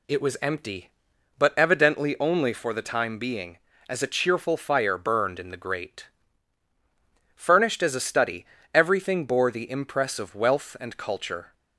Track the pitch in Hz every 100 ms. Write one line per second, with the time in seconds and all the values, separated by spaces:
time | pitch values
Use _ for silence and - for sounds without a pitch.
0 | - 139 139 123 143 151 113 95 - _
1 | _ _ _ _ 143 - 160 175 151 151
2 | 147 - 147 175 131 107 120 110 - 117
3 | 113 110 123 113 87 85 _ _ - 127
4 | 180 - 180 180 - 160 - 139 104 90
5 | 98 113 98 90 90 90 92 92 90 -
6 | - _ _ _ _ _ _ _ _ _
7 | _ _ _ _ - 180 226 - 170 127
8 | - 147 117 87 - _ _ 156 165 190
9 | 190 185 131 127 123 113 113 135 139 139
10 | 135 - 98 101 117 139 - - 120 -
11 | - 98 - 87 - _ _